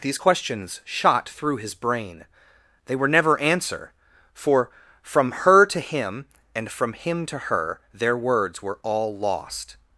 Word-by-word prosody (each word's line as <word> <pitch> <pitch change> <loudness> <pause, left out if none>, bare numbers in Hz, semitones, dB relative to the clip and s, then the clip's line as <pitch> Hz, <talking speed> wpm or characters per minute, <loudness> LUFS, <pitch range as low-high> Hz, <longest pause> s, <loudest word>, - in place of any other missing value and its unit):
These 135 0 -2
questions 135 - 0
shot - - +2
through 150 -3 -3
his 105 -5 -9
brain; 100 -6 -4 0.6
they 130 - -3
were 135 +1 +1
never 155 -2 +5
answer, 165 +4 0 0.4
for 130 -4 +1 0.3
from 140 -4 +2
her 190 +8 +8
to 185 -4 -3
him, 135 - -6 0.3
and 110 -1 -5
from 115 - -3
him 170 +5 -5
to - - -7
her, - - -3
their 120 0 0
words 120 -7 -1
were 100 - -7
all 110 -1 -3
lost. 100 -2 -5
125 Hz, 150 wpm, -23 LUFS, 110-150 Hz, 0.6 s, her